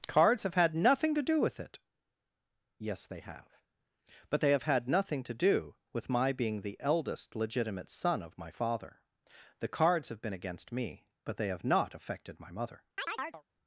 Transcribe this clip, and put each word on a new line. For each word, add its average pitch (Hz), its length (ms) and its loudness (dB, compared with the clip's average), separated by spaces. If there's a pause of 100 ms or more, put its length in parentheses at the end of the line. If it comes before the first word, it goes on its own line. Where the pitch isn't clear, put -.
"Cards 196 360 6
have 180 120 -2
had 165 200 4
nothing 269 400 4
to 294 60 2
do 311 180 2
with 196 200 0
it." 85 200 -10 (960)
"Yes; 104 280 -4
they 85 140 -10
have. 80 300 -14 (800)
But 151 120 0
they 143 100 4
have 139 120 2
had 127 260 2
nothing 151 340 2
to 120 100 -8
do 117 420 2 (180)
with - 160 -4
my 127 220 2
being 110 300 0
the 104 200 -6
eldest 143 540 -2
legitimate 110 540 -2
son 160 320 2
of 85 160 -12
my 82 140 -10
father. - 480 -4 (600)
The 113 80 -2
cards 160 420 2
have 107 120 -8
been 107 120 -4
against 90 380 -6
me, 117 340 -6 (180)
but - 140 -6
they 107 100 0
have 92 160 -4
not 147 300 0
affected - 460 -10
my 87 120 -14
mother. 104 320 -8 (840)